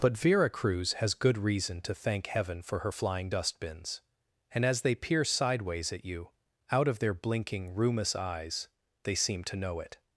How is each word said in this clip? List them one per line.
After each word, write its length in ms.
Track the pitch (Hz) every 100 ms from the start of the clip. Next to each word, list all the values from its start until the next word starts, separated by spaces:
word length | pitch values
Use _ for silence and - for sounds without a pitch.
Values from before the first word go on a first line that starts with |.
But 160 | 127 117
Vera 320 | 160 196 143
Cruz 440 | - 110 90 90
has 200 | - 107
good 240 | - 131 110
reason 420 | 104 101 - 87
to 120 | -
thank 320 | 98 - 104
heaven 380 | - 110 92 85
for 160 | - 95
her 120 | 107
flying 400 | - 104 92 92
dustbins, 760 | 95 85 - 82 80 - - _ _ _ _ _
and 120 | 120
as 180 | 127 127
they 120 | 135
peer 300 | 120 - 160
sideways 680 | 143 - 127 127 92 85 80
at 140 | 92 92
you 240 | 85 85 _ _ _ -
out 160 | 131 143
of 120 | 113
their 160 | 110 95
blinking 580 | 113 113 104 101 90
rheumous 420 | 92 120 117 98 98
eyes 520 | 95 85 82 - - _ _ _
they 120 | - 95
seem 280 | - 92 85
to 100 | 98
know 240 | 92 85
it. 180 | 78 - _